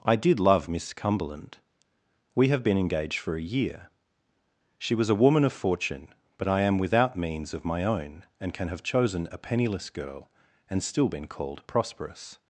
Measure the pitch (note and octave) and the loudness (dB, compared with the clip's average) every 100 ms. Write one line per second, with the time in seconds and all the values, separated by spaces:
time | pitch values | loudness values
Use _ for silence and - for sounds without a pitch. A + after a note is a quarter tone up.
0 | - A#2 E3+ B2+ F#2+ F#2+ C#2+ E2+ - - | 2 4 4 4 6 6 4 -6 -6 -6
1 | G#2 G2+ D#2 D2 - - _ _ _ _ | -2 0 -2 -8 -14 -20 _ _ _ _
2 | _ _ _ - C3+ C#3 A2+ G2 F2+ D#2+ | _ _ _ 2 2 4 2 2 2 0
3 | D#2 - - D#2+ E2 C3 G2 D#2 F2+ _ | -2 -6 -4 -6 -4 -2 -2 -4 -18 _
4 | _ _ _ _ _ _ _ _ - A2+ | _ _ _ _ _ _ _ _ -4 0
5 | A2 G2+ C3 D3+ C3+ - F#2+ F2 - C#2 | 2 6 6 6 2 0 -2 0 -2 -8
6 | D#2 _ _ _ F#2+ F#2+ G2+ G2 F#2 A2+ | -12 _ _ _ 0 2 2 2 2 4
7 | B2+ F2+ E2+ D#2+ D2+ D#2+ E2 E2+ G2 G#2 | 2 0 -4 -4 -6 -6 -4 -2 0 -2
8 | D2 D#2 - _ F#2 - F2 E2 - B2+ | -6 -14 -20 _ -10 -6 -6 -6 -2 0
9 | A#2+ F#2 E2 F2 - A#2+ A#2 F#2+ - - | 0 -2 -6 -10 -4 0 0 -2 -8 -10
10 | C#2+ C#2 - _ _ _ _ F#2+ - - | -10 -12 -16 _ _ _ _ -4 -2 0
11 | B2 D#2+ D2+ - C#2 C#2 - A#2+ - - | 0 -2 -10 -8 -8 -8 -2 -2 -2 -8
12 | D#2 - - - _ | -12 -12 -20 -20 _